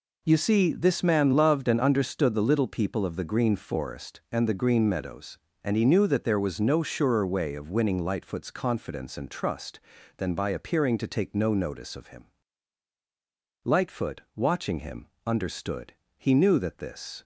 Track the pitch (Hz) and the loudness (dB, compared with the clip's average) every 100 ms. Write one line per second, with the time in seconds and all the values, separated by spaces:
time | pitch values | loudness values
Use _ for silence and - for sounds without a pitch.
0 | _ _ - 156 - 208 180 - 170 175 | _ _ 2 2 4 4 4 2 0 2
1 | 175 160 143 139 156 143 123 117 135 135 | 2 4 4 4 4 2 2 2 2 2
2 | 131 - 131 107 110 147 127 - 101 113 | 0 0 0 2 2 2 0 0 -2 0
3 | 95 82 82 110 113 101 - 80 69 60 | -2 -2 -2 2 2 0 -2 -4 -4 -10
4 | - - _ 117 113 95 123 117 110 85 | -16 -20 _ -2 0 0 2 2 2 0
5 | 67 60 - - _ _ 104 107 117 180 | -4 -14 -18 -20 _ _ -2 2 4 4
6 | 202 131 - 104 98 90 107 160 160 - | 4 0 0 0 0 0 0 0 -2 -2
7 | 139 113 95 95 78 71 73 104 107 92 | 2 2 2 0 -2 -6 -4 0 0 0
8 | 87 95 - 92 - - 123 117 - 71 | -2 -4 -6 -8 -8 -6 -4 -4 -6 -10
9 | 65 - 67 - 185 76 - - _ - | -8 -10 -10 -6 -6 -6 -12 -18 _ -20
10 | - - 92 87 101 87 - 165 139 113 | -20 -6 -4 -2 -2 -4 -2 0 0 0
11 | 107 - 95 104 110 101 85 62 58 65 | -2 -4 -2 0 2 2 0 -4 -12 -14
12 | - 60 - _ _ _ _ _ _ _ | -16 -20 -20 _ _ _ _ _ _ _
13 | _ _ _ _ _ _ 113 160 185 - | _ _ _ _ _ _ -2 0 -2 -4
14 | 82 69 _ - 127 175 - 80 69 60 | -6 -6 _ -4 -2 -2 -4 -6 -6 -12
15 | - _ - 117 87 - - 67 58 _ | -16 _ -4 -2 -2 -6 -8 -8 -10 _
16 | _ _ 135 131 196 160 90 - 69 - | _ _ 2 4 4 4 0 -6 -14 -12
17 | - - | -16 -16